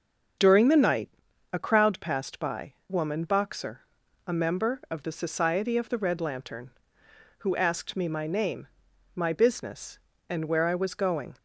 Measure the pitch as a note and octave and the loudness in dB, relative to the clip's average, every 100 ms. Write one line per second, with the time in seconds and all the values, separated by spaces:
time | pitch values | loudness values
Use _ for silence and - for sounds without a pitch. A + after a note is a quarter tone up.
0 | _ _ _ _ F#3+ G3 B3 D#4 F#3+ A#2+ | _ _ _ _ 6 8 8 6 4 2
1 | A2 _ _ _ _ F3 - A3 G#3+ G3+ | -4 _ _ _ _ -8 2 4 4 0
2 | F3 C#3 - - D3 A2+ G#2+ _ _ F#3 | -4 -4 -4 -6 -4 -4 -8 _ _ -2
3 | D#3 D3+ E3 G3 G3+ - A#2+ A#2+ _ _ | -2 -4 0 0 -2 -8 -10 -10 _ _
4 | _ _ - E3+ E3 F#3 A3 C4+ - D#3+ | _ _ -6 -2 0 0 -2 -4 -8 -8
5 | E3 - E3 - E3 F3 A3 A#3 A#3 A#3 | -6 -6 -8 0 0 0 0 -2 -2 -2
6 | F#3+ E3+ D#3+ C3 - A#2 B2+ _ _ _ | -2 -2 -4 -6 -8 -12 -12 _ _ _
7 | _ - - _ G3 - F3+ E3+ - F#3+ | _ -20 -20 _ -4 0 0 -2 -8 -6
8 | F3 D#3 D#3 G3 G3+ B2 C3+ _ _ _ | -4 -4 -4 -2 -2 -4 -12 _ _ _
9 | _ - E3+ E3 A#3+ - G#2 G2+ - - | _ -4 -4 4 2 2 -10 -10 -16 -20
10 | _ _ _ E3+ D#3 D#3+ E3+ F3 F#3 - | _ _ _ -6 0 0 2 0 -4 -2
11 | F#3+ D#3+ B2 - | -2 -2 -6 -12